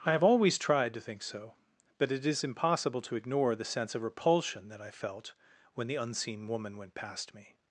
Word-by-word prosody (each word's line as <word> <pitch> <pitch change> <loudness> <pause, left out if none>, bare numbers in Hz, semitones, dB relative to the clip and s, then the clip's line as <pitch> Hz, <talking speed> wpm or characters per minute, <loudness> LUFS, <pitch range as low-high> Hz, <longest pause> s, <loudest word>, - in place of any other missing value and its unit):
I 160 - +4
have 160 +2 +3
always 205 -3 +8
tried 130 -6 +2
to 115 - -8
think 110 -3 -11
so; 110 +2 -9 0.5
but 140 -1 +2
it 135 +1 -2
is 150 -1 +2
impossible 145 -1 +1
to 120 - -6
ignore 125 +2 +1
the 110 0 -6
sense 115 -3 -3
of - - -4
repulsion 115 - +1
that 105 -1 -15
I 105 - -11
felt 105 - -9 0.4
when 120 -2 -4
the 135 +2 -2
unseen 115 -2 -4
Woman 110 -3 -5
went 100 -3 -15
past - - -8
me. - - -21
120 Hz, 210 wpm, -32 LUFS, 110-145 Hz, 0.5 s, always